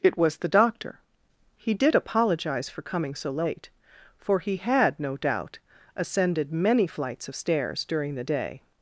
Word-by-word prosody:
It 375 -1 +5
was 160 -2 +3
the 175 - -3
doctor; 225 +5 +3 0.6
he 225 - -2
did 275 +10 +4
apologize 165 - +1
for - - -11
coming 165 -6 -4
so 145 0 -5
late, 165 +4 -4 0.5
for 195 -2 +1
he 195 0 -3
had, 250 +4 +3
no 140 -2 -4
doubt, - - -3 0.4
ascended 175 -6 0
many 200 +6 +3
flights 135 -5 -7
of 135 - -9
stairs 155 -6 -1
during 145 -3 -3
the 120 - -5
day. 140 0 -4
165 Hz, 165 wpm, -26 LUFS, 145-205 Hz, 0.6 s, It